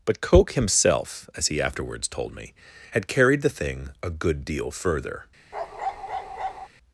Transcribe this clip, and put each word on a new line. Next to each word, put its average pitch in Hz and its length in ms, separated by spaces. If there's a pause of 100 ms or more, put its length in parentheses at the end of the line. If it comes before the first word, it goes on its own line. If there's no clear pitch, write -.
But - 160
Coke - 320
himself, - 800
as 76 120
he 76 140
afterwards 64 460
told - 260
me, 55 200 (400)
had 107 140
carried 139 360
the 151 80
thing 67 400 (120)
a 92 80
good 78 340
deal 69 260
further. 73 580 (1700)